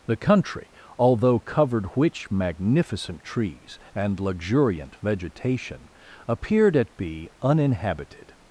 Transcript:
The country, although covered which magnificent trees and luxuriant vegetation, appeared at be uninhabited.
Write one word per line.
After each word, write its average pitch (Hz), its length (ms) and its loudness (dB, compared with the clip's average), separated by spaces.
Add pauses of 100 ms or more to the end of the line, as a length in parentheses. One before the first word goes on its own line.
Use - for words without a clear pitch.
The 113 120 0
country, - 520 0 (280)
although 123 420 4
covered 120 460 0 (100)
which - 360 -2
magnificent 95 920 -2
trees - 540 -6 (160)
and 101 260 -2
luxuriant 95 840 -2
vegetation, 104 880 -6 (380)
appeared 208 480 2
at 120 220 2
be 80 320 -8 (120)
uninhabited. 120 920 0 (180)